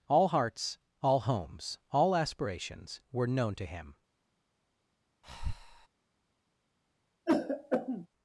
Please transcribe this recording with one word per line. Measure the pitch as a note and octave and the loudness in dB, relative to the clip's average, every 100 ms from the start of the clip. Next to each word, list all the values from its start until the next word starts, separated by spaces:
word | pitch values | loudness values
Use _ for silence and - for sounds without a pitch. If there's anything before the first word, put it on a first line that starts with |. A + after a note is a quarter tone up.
| _ | _
All | D3 F#3 | 4 4
hearts, | D#3+ A#2 - - - _ _ | 2 0 -2 -8 -8 _ _
all | C#3 C3+ | 2 2
homes, | A2 A2+ D#2 - - - _ | 2 -2 -2 -12 -12 -12 _
all | C#3 F3+ | 2 4
aspirations, | F3+ D3+ - A#2+ F2 - F2+ F2+ - _ | 2 0 -4 -6 -6 -10 -12 -14 -18 _
were | A#2+ B2 | -2 0
known | C3 A2+ | 2 0
to | G2+ | -2
Him. | F2+ F2 D2+ - _ _ _ _ _ _ _ _ _ _ _ _ - - - - - - - _ _ _ _ _ _ _ _ _ _ _ _ _ E4+ C#4+ B3+ C#4 - B3+ C4 G#3+ E3+ _ | -8 -10 -12 -20 _ _ _ _ _ _ _ _ _ _ _ _ -20 -6 -4 -4 -10 -20 -20 _ _ _ _ _ _ _ _ _ _ _ _ _ 2 2 2 -6 0 -2 0 -6 -8 _